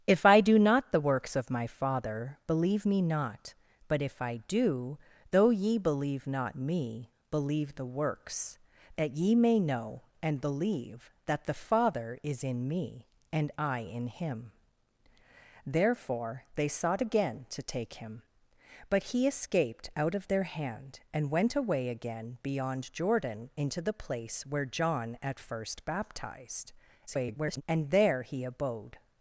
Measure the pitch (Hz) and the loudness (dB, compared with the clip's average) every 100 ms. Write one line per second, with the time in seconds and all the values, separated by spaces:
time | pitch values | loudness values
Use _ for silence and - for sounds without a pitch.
0 | - 185 202 214 208 220 208 247 - 165 | 4 6 10 10 8 6 8 4 2 0
1 | 143 131 - 135 120 123 117 - 135 131 | 2 0 0 -4 -2 -4 -4 -4 -2 -2
2 | - 110 123 143 - 160 175 208 202 196 | -4 -6 -8 -10 -2 0 2 2 2 2
3 | 170 156 127 - - - _ _ - 151 | 2 0 -2 -8 -16 -18 _ _ -4 -2
4 | 139 - 123 120 - 208 247 127 123 147 | -2 -4 -6 -6 -2 2 2 0 -4 -10
5 | - - - 185 220 220 208 226 175 143 | -16 -20 2 6 6 6 2 2 2 2
6 | 143 139 - 135 123 139 135 175 120 113 | 0 -2 -2 -2 -4 -4 -2 -2 -2 -6
7 | 123 _ _ 151 143 151 143 - 127 127 | -14 _ _ -2 0 0 -2 -6 -8 -2
8 | 147 - - - - - - _ - - | -2 -2 -8 -8 -8 -10 -20 _ -12 -4
9 | 156 143 185 233 233 226 160 123 110 123 | -2 2 4 6 6 4 2 0 -4 -12
10 | - _ 160 143 147 139 196 165 120 117 | -18 _ -2 0 -2 -2 -2 -2 -6 -14
11 | - _ - 147 - 143 - 226 233 135 | -20 _ -4 -4 -4 -6 0 2 4 0
12 | 113 123 147 135 135 123 127 175 113 117 | -6 -6 -6 -4 -2 -2 -2 -4 -6 -10
13 | - _ _ 156 147 - 151 123 104 120 | -20 _ _ -2 -2 -2 -4 -2 -4 -6
14 | 123 - 165 113 120 _ _ _ _ _ | -6 -6 -6 -6 -10 _ _ _ _ _
15 | _ _ _ - - - - 151 214 247 | _ _ _ -20 -20 -14 -2 2 2 2
16 | - 120 117 131 - - 147 - 170 190 | -2 -4 -4 -8 -8 -2 0 0 0 0
17 | 226 214 175 113 127 - - 127 113 - | 2 2 2 -2 -10 -10 -6 -6 -6 -10
18 | 113 110 _ _ _ _ - - - 196 | -12 -14 _ _ _ _ -20 -20 -2 -2
19 | - 247 269 - - 190 127 - - - | 0 0 2 0 2 2 2 -4 -8 -2
20 | 156 196 - 196 180 160 139 107 135 - | -2 -2 0 0 0 -6 -6 -8 -14 -18
21 | _ 156 147 156 226 285 240 143 123 117 | _ -4 0 2 2 0 0 0 0 -4
22 | 120 113 113 123 139 135 131 131 127 - | -6 -6 -10 -8 -4 -2 -2 -4 -6 -4
23 | 175 226 127 107 120 - 143 - 170 - | 0 0 0 -8 -10 -4 -4 -2 -4 -6
24 | - 123 113 - 135 147 135 - 165 143 | -6 -6 -6 -10 -4 -4 -4 -2 0 0
25 | 117 120 139 135 - 113 110 - - 170 | -4 -6 -8 -8 -8 -8 -8 -8 -6 -4
26 | 214 - - - 127 - - - - _ | -6 -8 -10 -12 -10 -10 -10 -20 -20 _
27 | - 143 123 107 151 139 - 160 143 185 | -6 -4 -2 -2 -4 -4 -2 -2 4 4
28 | 208 131 120 135 127 123 139 117 113 - | 4 2 -4 -6 -6 -4 -4 -4 -10 -18
29 | _ _ | _ _